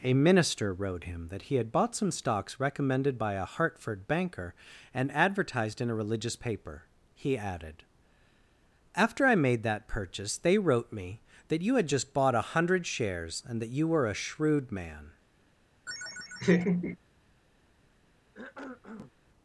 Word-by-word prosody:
A 130 0 +3
minister 145 - +5
wrote 90 -2 -6
him 85 -2 -10
that 100 +2 -11
he 140 - -3
had 115 -3 0
bought 235 - +2
some 210 -5 0
stocks 100 - -3
recommended 135 -1 0
by 105 -2 -1
a 95 -2 -3
Hartford 110 - -3
banker 150 - -3 0.4
and 130 +2 -1
advertised 145 - +1
in 120 -2 -2
a - - -1
religious 110 +1 -3
paper. 115 -4 -8 0.3
He 135 -2 -2
added, 85 -7 -9 1.1
"After 230 +5 +4
I 250 -3 +8
made 125 - +3
that 110 -2 -2
purchase 100 -1 -5
they 180 +4 +5
wrote 120 - +2
me 100 +2 -10 0.3
that 155 +2 0
you 250 +7 +2
had 220 -10 +3
just 140 -1 -1
bought 135 -2 +4
a 115 +7 -1
hundred 175 +1 +3
shares 85 - -3
and 115 -2 -6
that 115 - -6
you 155 +5 0
were 165 -1 +3
a - - -2
'shrewd' 150 -6 0
man." 80 -5 -10
120 Hz, 140 wpm, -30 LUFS, 100-155 Hz, 1.1 s, I